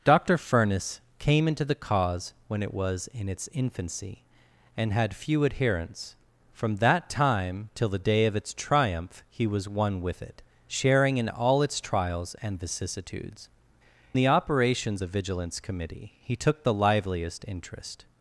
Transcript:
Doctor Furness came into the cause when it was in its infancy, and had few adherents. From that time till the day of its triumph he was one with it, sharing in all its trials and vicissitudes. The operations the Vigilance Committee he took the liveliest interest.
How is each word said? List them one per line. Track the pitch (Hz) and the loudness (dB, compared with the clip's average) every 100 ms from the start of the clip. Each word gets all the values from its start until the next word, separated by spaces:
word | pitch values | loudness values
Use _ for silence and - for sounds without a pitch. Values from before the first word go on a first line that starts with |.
Doctor | - 160 - 175 | 8 6 6 0
Furness | - 120 98 95 - - _ _ | 4 4 4 2 -4 -12 _ _
came | - 151 160 | 2 4 4
into | 151 | 0
the | 143 | -2
cause | 143 - 101 90 87 - _ _ | -2 0 2 2 -2 -8 _ _
when | 104 | -4
it | 101 | -4
was | 95 92 92 - | -2 -2 -2 -6
in | 120 98 | -8 -6
its | 92 - | -6 -6
infancy, | - 127 - 87 - 101 - _ _ _ _ _ | -4 -4 -4 -8 -8 -12 -16 _ _ _ _ _
and | - 113 | -4 -2
had | 104 110 | 0 0
few | - - 151 | -4 -2 2
adherents. | 143 - 127 87 82 110 - - _ _ _ | 2 2 0 0 -4 -12 -16 -18 _ _ _
From | - 113 101 | -4 -4 2
that | 117 175 - | 4 4 -2
time | 120 143 107 92 95 107 | 0 2 2 -2 -6 -10
till | - 113 | -4 -2
the | 95 | 0
day | 107 107 | 2 4
of | 110 | 4
its | 101 - | 0 -6
triumph | - - 147 123 85 87 - _ | -12 0 2 2 -2 -6 -14 _
he | - | -4
was | 113 104 95 | 0 0 -2
one | 101 104 95 | 0 0 0
with | 87 - | -4 -6
it, | - - - _ | -12 -16 -20 _
sharing | _ - 135 135 135 131 | _ -2 4 4 4 2
in | 110 | -2
all | - 123 139 | 0 2 4
its | 147 - | 2 -2
trials | - 101 90 85 87 - | -2 -2 0 -2 -6 -8
and | 110 92 | -6 -6
vicissitudes. | 87 - 92 - - - - 110 - _ _ _ _ _ _ | -6 -6 -6 -8 -10 -10 -10 -14 -20 _ _ _ _ _ _
The | 131 131 | 2 4
operations | 151 - 143 123 123 117 98 | 4 2 2 2 2 -2 -4
the | 92 | -2
Vigilance | 101 92 90 87 - | -2 -2 -4 -4 -8
Committee | - 92 82 - - _ | -8 -6 -6 -10 -16 _
he | - 120 | -8 0
took | 151 151 | 0 0
the | 127 | 0
liveliest | 104 101 107 98 90 85 - | 4 4 4 0 -4 -4 -8
interest. | - 92 - - - - - _ | -10 -10 -10 -14 -16 -18 -20 _